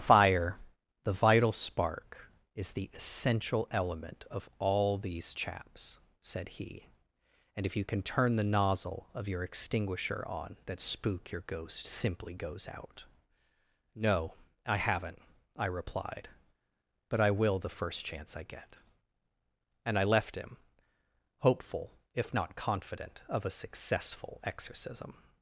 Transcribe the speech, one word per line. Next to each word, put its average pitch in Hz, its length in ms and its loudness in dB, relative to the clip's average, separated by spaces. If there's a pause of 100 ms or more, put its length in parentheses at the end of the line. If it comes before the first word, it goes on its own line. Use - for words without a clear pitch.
"Fire, 95 580 6 (440)
the 101 100 0
vital 110 400 6
spark, - 800 -4 (220)
is 101 180 -4
the - 220 -6
essential - 760 4
element 87 600 -4
of - 180 -8 (100)
all 101 380 2
these 90 380 -4
chaps," - 680 -6 (240)
said - 280 -4
he, - 400 -12 (680)
"and 104 100 -2
if - 100 -2
you 101 80 0
can 101 200 -2
turn 123 320 0
the 104 140 0
nozzle 95 640 0
of 104 160 -8
your 90 140 -4
extinguisher 101 880 -2
on 87 380 -10
that 90 140 -8
spook - 520 -2
your 85 100 -8
ghost - 420 -8
simply - 480 2
goes 85 360 -8
out." - 380 -16 (920)
"No, 98 400 0 (320)
I 104 100 2
haven't," 87 420 -2 (360)
I 113 100 -4
replied; - 640 -8 (800)
"but 110 100 0
I 104 120 6
will 101 260 2
the 92 100 -6
first - 380 -6
chance - 300 -6
I 78 80 -10
get." - 340 -16 (1040)
And 107 140 0
I 98 60 4
left 107 340 2
him, - 200 -12 (800)
hopeful 104 600 0 (160)
if - 180 -4
not 98 220 -2
confident - 760 -6
of 110 160 -4
a 95 140 0
successful - 840 2
exorcism. - 800 -6 (180)